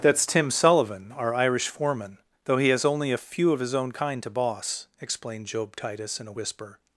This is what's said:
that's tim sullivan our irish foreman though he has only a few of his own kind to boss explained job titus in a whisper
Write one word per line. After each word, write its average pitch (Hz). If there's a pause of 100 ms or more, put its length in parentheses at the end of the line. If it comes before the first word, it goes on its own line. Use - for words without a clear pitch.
that's 143
tim 151
sullivan 113
our 117
irish 123
foreman 113 (280)
though 131
he 135
has 131
only 147
a 120
few 170
of 135
his 127
own 131
kind 139
to 113
boss 113 (120)
explained 110
job 107
titus 107
in 110
a 104
whisper 104 (180)